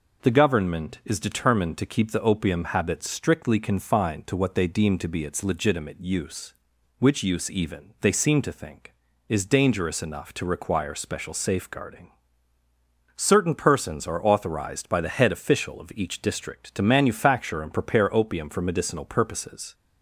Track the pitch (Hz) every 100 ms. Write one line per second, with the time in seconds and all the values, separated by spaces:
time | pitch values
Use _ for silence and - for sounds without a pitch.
0 | _ _ 135 117 147 123 92 82 78 -
1 | - 98 104 - 131 113 85 80 - -
2 | 113 110 113 107 101 87 85 95 85 82
3 | - - - 123 - 110 117 95 - 113
4 | 87 76 - 90 92 - 90 98 104 92
5 | 85 85 73 - 98 82 113 87 76 -
6 | 90 92 71 - - _ _ _ _ _
7 | 127 147 95 85 - 95 80 76 - _
8 | 104 - 151 147 90 - 76 - - _
9 | _ _ _ 107 95 135 135 98 80 -
10 | 80 73 - - 90 87 - 82 73 78
11 | - 76 - 92 - 92 - - - -
12 | 87 _ _ _ _ _ _ _ _ _
13 | _ - - 202 170 147 156 139 - 76
14 | 87 85 104 104 90 78 71 71 - 90
15 | 82 - 123 - - 143 - - - -
16 | 90 - 104 - - - - - 101 135
17 | 139 107 143 131 - 80 78 - - 113
18 | 98 113 110 - 90 - 90 87 - 80
19 | 67 - 113 101 - - - _ _ _